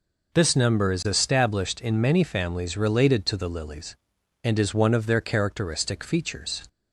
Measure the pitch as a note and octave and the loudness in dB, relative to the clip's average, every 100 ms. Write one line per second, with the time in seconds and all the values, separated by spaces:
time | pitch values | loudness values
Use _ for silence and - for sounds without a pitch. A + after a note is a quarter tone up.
0 | _ _ _ E3 D#3+ C#3 A#2+ A2 G2 F#2 | _ _ _ 2 4 4 4 4 2 0
1 | G#2 F#2 - C3+ A#2+ G2+ F2+ - A#2 A2 | -2 -2 0 2 2 0 -4 -6 -2 0
2 | A#2+ F3+ F3 G2 F2 F2 F2 F#2 G#2+ A2 | 2 2 2 -2 -4 -4 -6 -2 0 4
3 | C#3 B2 - G2+ F2+ E2+ D#2 D2+ - - | 4 4 0 -4 -6 -6 -10 -12 -16 -18
4 | _ _ _ _ A#2 A2 G2+ G#2+ A2 A#2+ | _ _ _ _ -2 0 0 2 2 2
5 | A2 A2+ - A2 G2+ - F#2 D#2 - G2 | 2 -2 0 -2 -2 -4 -8 -6 -6 -8
6 | - E3+ - D2+ D2+ - - _ _ | -4 -4 -4 -10 -10 -10 -12 _ _